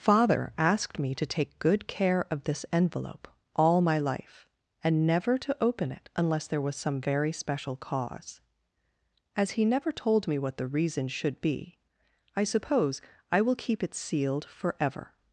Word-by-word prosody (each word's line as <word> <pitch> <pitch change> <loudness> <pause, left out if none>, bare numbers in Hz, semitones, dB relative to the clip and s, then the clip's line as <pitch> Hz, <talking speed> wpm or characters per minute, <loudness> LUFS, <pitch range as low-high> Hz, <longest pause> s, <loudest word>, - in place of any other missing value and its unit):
"Father 220 +2 +5
asked 165 +7 +2
me 135 -4 -1
to 150 +3 -3
take 145 +1 -3
good 190 +7 +3
care 185 -2 +1
of 150 -3 -4
this 150 -2 -2
envelope 170 - 0 0.3
all 165 +3 +6
my 160 -3 +4
life 140 -3 -5 0.4
and 160 0 +3
never 175 +10 +3
to 275 +1 -3
open 230 - +1
it - - -14
unless 160 -2 +1
there 150 -2 -1
was 140 0 -3
some 140 -3 -2
very 145 +3 0
special 145 -4 -4
cause. 130 -2 -6 1.0
As 200 -1 +1
he 220 - +2
never 270 +8 +2
told 220 -7 +2
me 145 -2 +1
what 135 -1 -4
the 125 - -3
reason 150 -1 -1
should 135 +1 -3
be 165 +3 -3 0.6
I 205 - +3
suppose 220 - +1 0.3
I 180 - +5
will 250 +3 +3
keep 230 -3 -2
it 180 - -2
sealed 140 -1 -2
forever." - - -4
160 Hz, 170 wpm, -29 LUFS, 140-205 Hz, 1.0 s, all